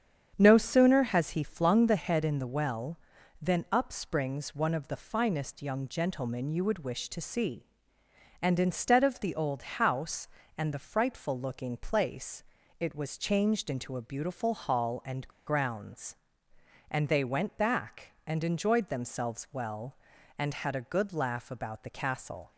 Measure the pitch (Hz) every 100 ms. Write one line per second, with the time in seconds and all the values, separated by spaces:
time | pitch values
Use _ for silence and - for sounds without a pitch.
0 | _ _ _ - 202 226 - 254 254 269
1 | 254 180 160 160 143 - 165 214 226 202
2 | - 165 156 147 127 139 147 113 131 165
3 | - - - - 156 175 - 226 262 -
4 | - 151 131 139 - 143 156 160 139 139
5 | - 226 233 156 139 - 143 135 135 -
6 | 175 - 120 120 135 160 190 190 135 120
7 | - - - 240 202 120 _ _ _ _
8 | _ _ - - 180 175 180 - - 247
9 | 277 240 190 156 151 139 - - 220 127
10 | 165 - - - _ - 156 139 - 214
11 | 247 - - 127 131 - 127 120 - 214
12 | 156 131 - - - _ _ _ 165 147
13 | 143 - - 202 208 214 - 131 - 127
14 | 117 139 160 - 226 220 - 123 117 120
15 | 131 131 - _ - 147 131 110 101 -
16 | - - _ _ _ - - - - 151
17 | 147 151 127 139 208 - 214 240 107 -
18 | - _ - 160 165 170 208 233 196 127
19 | 120 - 120 110 - 139 113 107 127 -
20 | _ - - - 147 - 143 135 120 175
21 | 202 165 131 120 - 120 113 110 117 -
22 | 139 131 - 95 87